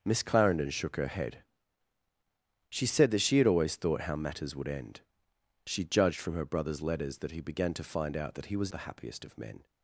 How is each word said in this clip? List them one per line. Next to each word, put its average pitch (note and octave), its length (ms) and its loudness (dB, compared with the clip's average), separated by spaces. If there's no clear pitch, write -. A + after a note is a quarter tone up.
Miss G#2+ 200 2
Clarendon F2+ 480 4
shook - 240 -4
her C#2+ 120 -2
head; C2 360 -6
she - 160 -4
said B2+ 260 6
that G#2 80 4
she - 180 4
had C3 100 8
always E2+ 280 4
thought D#2+ 260 0
how D#2 140 -4
matters D2 400 -6
would C#2 120 -6
end; C2 340 -8
she - 180 -4
judged F2+ 360 4
from E2+ 160 -4
her D#2+ 100 -2
brother's D2+ 360 -4
letters D2+ 380 -4
that - 120 -6
he E2 100 -8
began E2 340 -2
to - 80 -6
find D2+ 340 -4
out D2+ 180 -6
that - 120 -10
he G2+ 80 -4
was G2+ 180 -2
the - 80 -10
happiest - 440 -12
of - 140 -16
men. G#1+ 260 -12